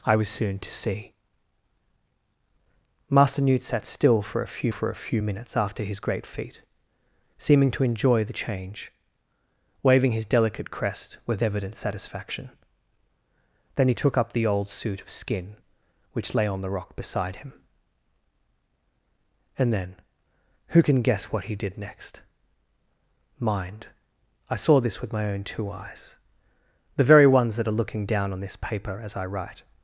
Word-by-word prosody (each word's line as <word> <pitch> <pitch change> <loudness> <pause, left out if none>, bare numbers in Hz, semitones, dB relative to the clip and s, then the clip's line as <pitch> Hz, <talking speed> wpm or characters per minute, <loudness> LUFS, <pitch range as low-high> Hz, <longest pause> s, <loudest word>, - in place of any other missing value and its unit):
I 110 - +4
was 110 -1 +1
soon 105 -2 0
to - - -5
see. - - +2 2.0
Master 140 0 +5
Newt 130 -2 +3
sat 120 -4 -2
still 110 -3 +4
for - - -4
a - - -8
few - - -1
for - - -3
a - - -8
few 110 - -1
minutes 105 +3 -6
after 105 +1 -1
his 100 0 -6
great - - -4
feat, - - -10 0.8
seeming 140 -2 +5
to 135 - -1
enjoy 120 -1 +3
the - - -9
change, 95 -2 -6 0.9
waving 130 -1 +6
his 110 0 -2
delicate 110 0 +1
crest - - -5
with 115 -3 -3
evident 105 -2 -2
satisfaction; 100 0 -6 1.3
then 130 - +4
he 125 - +4
took 140 +1 0
up 115 -1 +1
the 115 -2 0
old 100 -1 -1
suit 100 -3 -3
of - - -20
skin, 95 +3 -4 0.6
which - - -3
lay 105 - +2
on 95 -1 -4
the 95 - -5
rock 95 -2 -7
beside 90 +1 -2
him. 140 -1 -15 2.0
And 125 -3 +1
then, 95 -3 -4 0.7
who 170 - +8
can 135 -5 +3
guess 115 -5 +1
what 105 -4 -4
he 105 - -6
did 100 -1 -6
next? 100 -1 -12 1.2
Mind, 105 -1 -4 0.6
I - - -1
saw 145 -3 +6
this 120 -6 -3
with - - -8
my 105 -1 -2
own 100 -1 -4
two 100 0 -5
eyes, - - -12 0.8
the 140 - +4
very 150 +1 +10
ones 125 -5 +4
that 115 -1 -2
are 110 +1 -1
looking 110 -2 -3
down 100 -1 -1
on 95 - -7
this 100 -1 -7
paper 100 -2 -6
as 105 -2 -8
I 95 -1 -4
write. 95 -1 -8
110 Hz, 160 wpm, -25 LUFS, 100-120 Hz, 2.0 s, very